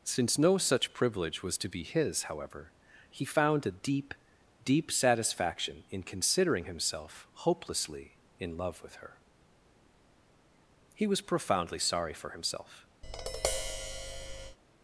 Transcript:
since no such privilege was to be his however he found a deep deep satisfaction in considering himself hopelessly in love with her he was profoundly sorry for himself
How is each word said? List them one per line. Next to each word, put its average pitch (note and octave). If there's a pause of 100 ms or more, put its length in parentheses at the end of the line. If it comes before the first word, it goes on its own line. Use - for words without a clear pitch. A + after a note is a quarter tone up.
since -
no F3+
such -
privilege G2
was F2+
to G2+
be F2
his A#2
however D2 (360)
he -
found D3+
a G#2
deep C#3 (500)
deep D3
satisfaction G#2
in F#2+
considering G#2
himself D#2+
hopelessly - (180)
in E2+
love F2
with -
her - (1800)
he -
was G2
profoundly F#2+
sorry E2+
for -
himself - (2000)